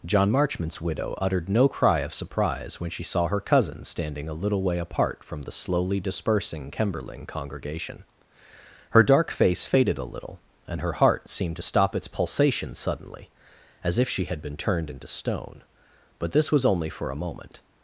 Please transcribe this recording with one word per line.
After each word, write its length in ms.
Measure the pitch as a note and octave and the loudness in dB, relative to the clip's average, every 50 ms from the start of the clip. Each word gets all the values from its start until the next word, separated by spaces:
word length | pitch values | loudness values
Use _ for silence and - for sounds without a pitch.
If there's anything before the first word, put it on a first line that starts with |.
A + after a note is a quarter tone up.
| - | -2
John 280 | E2+ G#2 G2 G2 G2+ | 2 4 4 4 4
Marchmont's 500 | A2+ C3+ D3 D3 - - E2+ D#2+ - - | 4 2 2 0 0 -4 -4 -4 -4 -4
widow 320 | D#2+ E2+ D#2 B1 A1 A1+ - - | -4 -2 -2 -2 -4 -4 -4 -2
uttered 280 | F#2+ F#2+ F#2+ F2+ E2 | 0 0 0 0 0
no 200 | F#2 G2 A#2 C3+ | 2 4 4 4
cry 320 | C3+ - - B2+ A2 F2 D2+ | 4 4 4 4 4 4 4
of 140 | C#2+ D2+ - | 0 -2 -4
surprise 680 | - F2 - - - G#2 E2+ C#2 C2+ B1+ - - - | -8 -8 -4 -2 0 0 0 0 -4 -6 -10 -8 -6
when 80 | E2+ E2+ | -6 -6
she 140 | - - - | -6 -6 -6
saw 240 | - - F#2 E2+ | -2 0 0 2
her 120 | E2 G2+ G2+ | 2 0 -2
cousin 440 | - - D3 C#3 G#2+ D2+ C#2 - - | 0 4 4 4 4 2 -4 -8 -8
standing 440 | - - - E2 D#2 D2 D2 D2 | -6 -4 -2 -4 -2 -4 -4 -6
a 60 | D#2+ D#2 | -6 -4
little 300 | D#2+ F#2 G#2 G#2 F#2+ F#2+ | -2 -2 0 0 0 0
way 160 | F#2 F2 F2 | 0 0 0
apart 440 | E2+ - - - A#2 C#2+ - _ - | -2 -2 0 0 0 0 -2 _ -10
from 200 | - - D2+ C#2 | -10 -8 -8 -6
the 80 | - | -6
slowly 480 | - - - - F2+ F2 F#2 F#2 G2 G2 | -4 -4 -2 0 0 0 2 0 -2 -2
dispersing 720 | F#2 G2+ F#2 - - A2+ A2 G2+ - - - D2+ C#2+ C#3 | -2 -4 -6 -2 0 0 0 2 0 -2 -6 -6 -8 -8
Kemberling 560 | - - A2 G#2 E2+ D#2 B1 G#1 A1 C2+ - | -2 -2 -2 0 -2 -4 -8 -8 -10 -10 -12
congregation. 760 | - - - C#2+ C#2+ D2 C#2+ - D2 D2+ E2 - - G1+ G1+ - _ _ _ _ _ _ - - - - - - - - - - _ | -8 -6 -6 -6 -6 -8 -8 -6 -6 -6 -6 -6 -8 -10 -14 -16 _ _ _ _ _ _ -20 -20 -20 -20 -20 -20 -20 -20 -20 -20 _
Her 120 | - A2+ G#2+ | 6 6 8
dark 260 | G#2+ G#2+ D#3 D#3+ - | 8 6 4 4 -2
face 360 | - - A2+ F#2 F2+ - - | 2 4 4 4 4 2 0
faded 340 | - - C3+ B2+ G#2 E2 C#2+ | 2 4 4 4 4 0 -2
a 60 | C2 | -4
little, 340 | A#1 G#1+ A1+ - - - - _ _ _ _ _ | -6 -8 -8 -10 -10 -12 -12 _ _ _ _ _
and 140 | - F2 D#2 | -6 -6 -2
her 120 | D#2+ F2 E2 | -2 -2 2
heart 360 | - C#3 B2 D#2+ - _ - | 4 4 4 4 2 _ -6
seemed 260 | - - F#2+ E2+ E2 | -4 -2 -2 -2 -2
to 60 | - | -4
stop 340 | - - - G#2+ G2 G2 - | -4 0 4 4 2 4 0
its 120 | F#2+ - | -4 -6
pulsation 680 | - - - F2+ - - - C#3+ D3 B2 - - C2 B1 | -4 -2 -2 -2 0 2 2 2 4 2 0 -6 -6 -6
suddenly, 540 | - - - - - - G1+ G1+ - - _ _ _ _ - - - - _ _ _ - | -4 -2 -2 -2 -4 -6 -14 -14 -14 -16 _ _ _ _ -20 -20 -20 -20 _ _ _ 0
as 160 | F2+ F2 A2 | 2 2 4
if 80 | B2+ | 2
she 180 | - - - F2+ | 2 0 -2 -2
had 160 | - F2 D#2 | -2 -2 -4
been 140 | D#2+ D2 C#2+ | -4 -8 -6
turned 340 | - - A2+ F#2+ E2+ D#2+ D2 | -2 0 0 2 2 0 -2
into 160 | C#2 C2 - | -6 -10 -8
stone; 580 | - - - - A#2+ G#2+ D2 G1+ G1+ - - - _ _ _ _ _ _ _ _ _ _ | -6 -6 -2 -2 -2 -4 -4 -6 -10 -14 -18 -20 _ _ _ _ _ _ _ _ _ _
but 140 | _ - B2 | _ -6 2
this 180 | - D#3 D3+ - | 2 2 4 4
was 160 | D#3 C#3 A#2 | 2 4 4
only 220 | A#2+ G2 F2+ D#2+ | 4 2 2 0
for 240 | D#2+ - - - C2+ | -2 -4 -4 -4 -4
a 40 | C2+ | -2
moment. 440 | D2+ F2 F2 B1+ G1+ G1+ - - - _ _ _ _ | -2 -4 -4 -6 -8 -12 -16 -18 -20 _ _ _ _